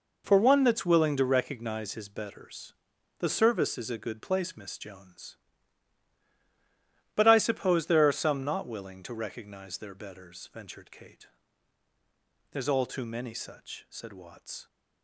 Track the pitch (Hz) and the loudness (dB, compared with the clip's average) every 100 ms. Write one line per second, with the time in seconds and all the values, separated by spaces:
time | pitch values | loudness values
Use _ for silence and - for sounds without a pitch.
0 | _ _ - 196 233 285 262 226 175 170 | _ _ 4 6 8 6 6 2 4 4
1 | 156 139 131 131 - 123 113 110 107 113 | 6 2 4 2 2 -6 -4 -4 -6 -10
2 | 101 104 104 - - - - _ _ _ | -10 -8 -8 -10 -18 -18 -18 _ _ _
3 | _ _ 165 - 226 202 143 - 113 113 | _ _ -4 2 2 4 -2 -2 -6 -4
4 | 117 110 - 190 175 - 98 - 113 95 | -4 -6 -2 -2 -2 -10 -14 -12 -14 -14
5 | 95 87 - _ _ _ _ _ _ _ | -18 -20 -20 _ _ _ _ _ _ _
6 | _ _ _ _ _ _ _ _ _ _ | _ _ _ _ _ _ _ _ _ _
7 | _ - 214 226 226 196 190 175 - 165 | _ 4 6 6 4 -2 2 2 4 4
8 | 151 139 156 139 135 160 131 107 95 95 | 6 4 0 0 -2 -4 -4 -8 -8 -12
9 | 92 113 107 123 104 98 95 - 101 98 | -10 -6 -6 -8 -14 -14 -12 -12 -12 -12
10 | 104 92 90 85 - 113 98 - 92 - | -14 -14 -18 -18 -16 -14 -14 -16 -18 -20
11 | 98 107 - _ _ _ _ _ _ _ | -20 _ -20 _ _ _ _ _ _ _
12 | _ _ _ _ _ 139 127 135 123 - | _ _ _ _ _ -4 0 0 0 -4
13 | 117 117 123 110 - 107 - - _ - | -4 -6 -6 -10 -12 -16 -16 -16 _ -14
14 | 113 98 87 87 - - - _ _ _ | -14 -14 -18 -20 -16 -16 -18 _ _ _